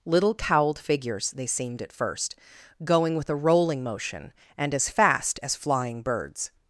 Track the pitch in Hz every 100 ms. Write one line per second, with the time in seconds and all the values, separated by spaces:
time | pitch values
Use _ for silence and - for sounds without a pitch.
0 | - 170 202 220 - 156 147 151 - 147
1 | 120 98 - 139 127 - 127 120 110 -
2 | 110 - - - - - - _ 165 165
3 | 165 160 143 147 151 170 170 139 127 101
4 | - 82 - _ _ - 143 139 - -
5 | 202 123 - - 139 - 147 135 123 117
6 | 120 113 73 - - _